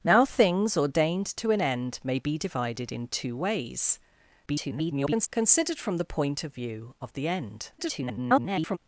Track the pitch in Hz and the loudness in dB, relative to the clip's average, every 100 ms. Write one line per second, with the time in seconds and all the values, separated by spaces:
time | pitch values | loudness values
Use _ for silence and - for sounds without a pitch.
0 | 165 208 269 - 196 180 214 175 143 160 | 6 6 6 6 6 6 2 2 2 4
1 | 156 180 196 - 226 214 151 123 123 - | 2 2 -4 -2 0 2 2 0 -4 -4
2 | 131 131 147 151 185 131 120 117 123 120 | -2 -2 0 -2 -2 -2 -2 -4 -6 -6
3 | 120 - 127 120 185 214 120 - - - | -6 -4 -4 -2 -2 -2 -4 -4 -4 -4
4 | _ _ _ _ - 147 - 131 160 139 | _ _ _ _ -4 -4 -2 -2 -2 0
5 | 143 226 - 233 226 - 330 320 - 175 | 0 0 0 0 4 4 2 -2 -2 -2
6 | 170 - 143 143 151 127 120 110 117 - | -2 0 0 -2 -6 -8 -8 -8 -12 -12
7 | 131 - 151 185 113 107 - - 320 - | -10 -6 -4 -4 -6 -10 -14 -8 -6 -4
8 | 123 113 123 127 139 190 160 190 | -4 -4 2 2 2 -2 -2 -4